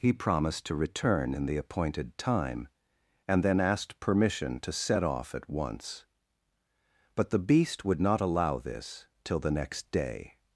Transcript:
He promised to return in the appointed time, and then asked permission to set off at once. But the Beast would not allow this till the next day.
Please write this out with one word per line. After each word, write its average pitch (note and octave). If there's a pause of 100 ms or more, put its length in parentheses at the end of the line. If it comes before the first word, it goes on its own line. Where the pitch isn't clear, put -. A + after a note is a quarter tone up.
He B2
promised E2
to -
return D2+
in C#2
the D2
appointed D2+
time, C2+ (600)
and F#2
then F#2+
asked G2
permission G2
to -
set G2
off C2+
at -
once. C#2 (1080)
But -
the A2
Beast C#3+
would F#2
not G2+
allow E2+
this A#1 (180)
till E2+
the D2+
next -
day. B1 (160)